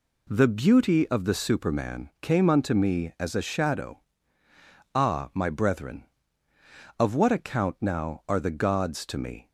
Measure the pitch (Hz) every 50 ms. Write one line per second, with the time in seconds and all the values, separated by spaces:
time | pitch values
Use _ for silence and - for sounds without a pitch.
0 | _ _ _ _ _ - 107 104 135 123 104 107 127 190 240 254 240 - 170 160
1 | - - 127 110 90 101 95 - - - 117 - - 90 76 71 65 62 62 62
2 | - - _ _ - - 160 180 190 170 156 147 135 - 123 101 98 98 92 87
3 | 85 82 _ - 90 82 - 104 90 - - - 151 151 131 95 65 58 - _
4 | _ _ _ _ _ _ _ _ _ _ _ _ - - _ _ _ _ _ 131
5 | 139 120 82 71 67 - _ 95 90 87 78 - 107 101 92 - 73 64 57 -
6 | - _ _ _ _ _ _ _ _ _ _ _ _ - - - - - _ -
7 | 117 104 110 139 202 240 240 185 _ - - 123 101 90 - _ - 101 87 82
8 | 78 80 76 - _ - 104 92 76 92 78 76 101 98 98 95 95 85 78 -
9 | - - - 76 62 62 60 55 _ _